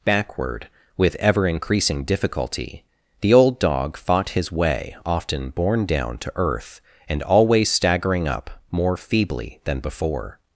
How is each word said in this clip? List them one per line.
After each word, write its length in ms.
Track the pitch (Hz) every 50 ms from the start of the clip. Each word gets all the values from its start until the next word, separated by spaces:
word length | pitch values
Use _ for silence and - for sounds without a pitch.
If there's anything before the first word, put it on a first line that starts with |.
| _
Backward, 640 | 104 104 101 104 - - - 65 62 58 55 - - _ _ _ _ _
with 180 | - 92 85 -
ever 320 | - 104 107 95 104 95
increasing 560 | 90 82 80 - - 101 104 - - 76 71 67
difficulty, 800 | - 95 - - 85 - 76 64 - - - 60 - - 82 _ _ _ _ _ _ _ _
the 140 | - 101 117
old 240 | 127 131 131 123 -
dog 380 | - 85 71 65 67 78 -
fought 320 | - - - 90 92 95 -
his 220 | - 95 85 -
way, 440 | 87 80 87 80 69 53 - - - - -
often 460 | 85 85 85 - - - 69 67 65
borne 340 | - - 85 95 113 117 107
down 320 | 85 80 71 62 58 60 -
to 120 | - - -
earth 460 | - 92 78 60 57 - - - - _ _ _ _ _
and 140 | - 76 73
always 480 | - - 92 104 113 110 117 110 110 -
staggering 580 | - - - 104 90 90 - 95 92 90 85
up 340 | 73 62 - - - - - _ _
more 260 | - 87 87 90 92
feebly 600 | - - - - 110 104 87 76 60 57 57 - _ _
than 140 | - 71 65
before. 600 | 62 73 - - 85 80 76 64 50 50 - _ _ _ _